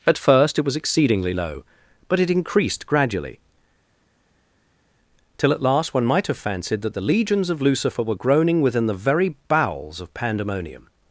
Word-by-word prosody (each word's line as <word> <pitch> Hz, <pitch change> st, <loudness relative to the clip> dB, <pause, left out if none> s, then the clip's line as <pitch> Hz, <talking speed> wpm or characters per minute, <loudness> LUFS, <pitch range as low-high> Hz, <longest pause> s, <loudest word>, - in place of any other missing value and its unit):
At 165 Hz, -, +5 dB
first 140 Hz, +2 st, +4 dB
it 150 Hz, -, +1 dB
was 140 Hz, -, -1 dB
exceedingly 115 Hz, -, +1 dB
low, 85 Hz, -4 st, -6 dB, 0.4 s
but 185 Hz, 0 st, +1 dB
it 180 Hz, -1 st, +2 dB
increased 180 Hz, +3 st, 0 dB
gradually, 135 Hz, -10 st, -1 dB, 2.0 s
till -, -, +2 dB
at -, -, -1 dB
last 140 Hz, +5 st, +1 dB
one 130 Hz, -3 st, +1 dB
might 180 Hz, +11 st, +1 dB
have 145 Hz, -, -2 dB
fancied 105 Hz, +1 st, -4 dB
that 110 Hz, -, -4 dB
the 100 Hz, -, -6 dB
legions 200 Hz, -, +1 dB
of 165 Hz, -5 st, -3 dB
Lucifer 135 Hz, -3 st, 0 dB
were 110 Hz, -1 st, -3 dB
groaning 155 Hz, -, +2 dB
within 120 Hz, -4 st, +1 dB
the 100 Hz, -4 st, -4 dB
very 155 Hz, -, +1 dB
bowels 120 Hz, -, -1 dB
of 90 Hz, -, -13 dB
Pandemonium. 100 Hz, -, -6 dB
135 Hz, 160 wpm, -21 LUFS, 105-160 Hz, 2.0 s, At